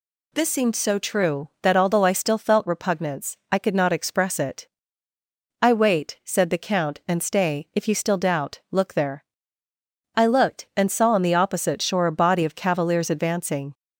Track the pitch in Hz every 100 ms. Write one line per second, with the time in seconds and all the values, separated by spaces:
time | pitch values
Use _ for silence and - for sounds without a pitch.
0 | _ _ _ - 320 285 247 226 - 202
1 | - 208 175 143 151 _ 190 185 190 214
2 | 185 190 - 220 - 214 175 170 196 160
3 | 156 135 - - _ 196 220 190 180 160
4 | - - 185 - 135 - - _ _ _
5 | _ _ _ _ _ _ 240 226 214 165
6 | - - - - 175 175 - 202 151 147
7 | - 170 - 208 175 147 - - - 208
8 | - 196 185 165 143 - _ 185 190 -
9 | 143 139 _ _ _ _ _ _ _ _
10 | _ - 226 262 202 - - - 196 -
11 | 226 214 180 170 185 175 - 165 - 185
12 | 170 156 170 185 156 - 190 180 170 170
13 | 165 151 165 175 - 143 139 - _